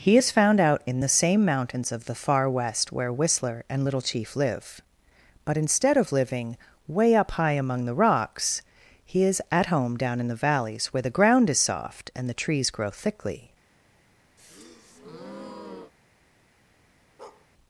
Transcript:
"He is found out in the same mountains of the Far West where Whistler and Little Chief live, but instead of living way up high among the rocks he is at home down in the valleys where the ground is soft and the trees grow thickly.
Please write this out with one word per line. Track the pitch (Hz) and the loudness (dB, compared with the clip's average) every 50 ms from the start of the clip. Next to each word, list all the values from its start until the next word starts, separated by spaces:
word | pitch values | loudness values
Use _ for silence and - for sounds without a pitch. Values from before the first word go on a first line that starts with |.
"He | - 190 214 | 6 8 6
is | 254 254 - | 6 6 4
found | - 226 208 208 214 202 | 2 4 4 6 6 6
out | 175 151 147 - - | 6 4 4 2 -2
in | - 123 127 | -4 -2 -2
the | 139 135 | 0 0
same | - - - 170 190 214 214 | 2 2 2 4 4 4 2
mountains | 180 143 131 123 123 - 123 120 - | 2 0 0 -4 -4 -6 -6 -6 -6
of | 120 113 - | -8 -8 -8
the | - 117 | -10 -10
Far | - - - 143 135 131 135 | -6 0 0 2 2 2 2
West | 127 127 120 117 113 - - - - | 0 -2 -2 -4 -4 -4 -6 -4 -4
where | 131 127 123 | -4 -4 -4
Whistler | 123 120 156 165 - - - 123 117 117 - - | -2 0 0 0 0 0 -2 -6 -6 -8 -10 -6
and | 135 135 139 | -4 -2 0
Little | 139 135 131 | 0 -2 -2
Chief | - - - 123 107 - - | -4 -4 -6 -6 -8 -6 -4
live, | 135 143 123 98 - - - - - _ _ _ _ _ _ _ _ _ _ _ _ _ | -2 -2 -2 -2 -6 -10 -16 -20 -20 _ _ _ _ _ _ _ _ _ _ _ _ _
but | - 151 | -4 -2
instead | 156 156 151 - - - 269 294 | -2 0 -2 0 2 2 4 4
of | 277 226 - | 2 2 2
living | 139 135 127 120 131 123 117 117 117 _ - - _ _ _ | 0 0 0 0 -2 -6 -6 -8 -10 _ -18 -20 _ _ _
way | - 151 196 226 233 226 | -6 0 2 4 4 4
up | 214 190 - | 4 2 0
high | - - 165 156 147 | -2 0 0 2 2
among | 143 135 131 127 127 123 | 0 0 -2 -2 -2 -2
the | 120 120 | -2 0
rocks | 151 220 226 165 120 107 - _ - - - - - _ _ _ _ _ _ _ _ _ | 2 2 4 4 2 0 -4 _ -6 -4 -4 -4 -6 _ _ _ _ _ _ _ _ _
he | - - 185 190 | -4 0 2 2
is | 190 190 - - _ | 2 0 -2 -4 _
at | 165 175 185 170 170 | 0 0 2 2 0
home | 147 127 120 120 | 0 0 -2 -2
down | 117 131 123 120 120 | -2 -2 -2 -2 -2
in | 120 | -2
the | 120 117 | -4 -4
valleys | 113 - 147 151 135 117 110 107 117 - - - | -2 0 0 0 0 -2 -4 -6 -8 -8 -4 -4
where | 135 | -4
the | 123 131 | -4 -2
ground | - 180 202 220 240 262 240 170 | 2 4 6 6 6 6 6 4
is | 131 | 4
soft | - - - 95 76 55 - - - - - _ | 0 0 0 -2 -4 -6 -10 -14 -14 -18 -14 _
and | 127 127 123 | -6 -6 -6
the | 117 | -6
trees | - - - 151 139 123 - | -4 -4 -2 0 0 0 -2
grow | - - 107 101 | -2 -2 -4 -4
thickly. | - - - 214 - - - 104 82 - - _ _ _ _ _ _ _ _ _ _ _ _ _ _ _ _ _ _ _ - - - - - - - - _ - - - - - 160 175 - - 554 - - 254 - 208 202 - - - - - _ _ _ _ _ _ _ _ _ _ _ _ _ _ _ _ _ _ _ _ _ _ _ _ _ _ - - _ _ _ _ _ _ _ | -6 -4 -4 -4 -4 -4 -8 -8 -8 -8 -16 _ _ _ _ _ _ _ _ _ _ _ _ _ _ _ _ _ _ _ -20 -20 -20 -20 -20 -20 -20 -20 _ -20 -20 -20 -20 -20 -18 -18 -16 -16 -16 -16 -16 -16 -16 -16 -16 -16 -16 -16 -18 -20 _ _ _ _ _ _ _ _ _ _ _ _ _ _ _ _ _ _ _ _ _ _ _ _ _ _ -20 -20 _ _ _ _ _ _ _